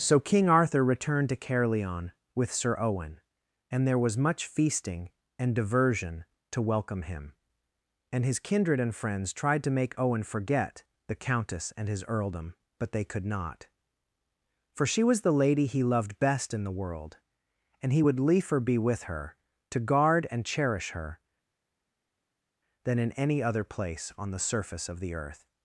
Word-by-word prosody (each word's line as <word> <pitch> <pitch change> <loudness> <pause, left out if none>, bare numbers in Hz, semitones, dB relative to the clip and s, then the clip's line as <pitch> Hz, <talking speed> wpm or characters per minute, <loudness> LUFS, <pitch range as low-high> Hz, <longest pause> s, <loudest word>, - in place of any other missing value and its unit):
So 150 -2 +7
King 195 +5 +4
Arthur 160 -4 +6
returned 135 +2 +1
to 130 - 0
Caerleon 110 -9 -1 0.2
with 125 -1 0
Sir 120 -3 +1
Owen, 95 -9 -3 0.5
and 130 +1 +1
there 130 -1 +3
was 120 -2 +1
much 155 +6 +1
feasting 95 - -1 0.3
and 125 -1 0
diversion 110 -7 +1 0.2
to 125 - -2
welcome 110 -4 -1
him. 75 -5 -11 0.8
And 125 -1 0
his 130 -3 +1
kindred 200 -9 +2
and 115 -4 -1
friends 100 -4 -3
tried 145 +6 +1
to 140 -2 +1
make 130 -3 -1
Owen 125 -4 +1
forget 110 +6 -2 0.2
the - - -4
countess 115 -9 -3
and 110 -1 -5
his 100 -3 -4
earldom, 95 -7 -4 0.2
but - - -5
they 105 -2 -2
could 100 -1 -7
not. 95 -6 -6 1.1
For 145 - +1
she 225 - +3
was 240 -2 +4
the 170 -8 +4
lady 145 +1 +4
he 135 +1 0
loved 115 -5 0
best 140 -2 +1
in 110 -3 -3
the 95 -2 -6
world, 85 -5 -8 0.6
and 130 -1 -1
he 155 - +5
would 145 -4 +4
liefer 160 -1 +3
be 120 0 +2
with 115 0 0
her, 75 -6 -9 0.4
to 130 - -1
guard 150 +7 +4
and 120 -1 -4
cherish 125 - -1
her, 80 -1 -10 1.6
than 125 -1 0
in 115 -1 0
any 140 +1 0
other 115 -2 0
place 90 -4 -7
on 100 -1 -7
the 95 - -7
surface 85 0 -2
of 85 0 -9
the 90 -2 -6
earth. 75 -4 -10
120 Hz, 170 wpm, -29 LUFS, 95-140 Hz, 1.6 s, So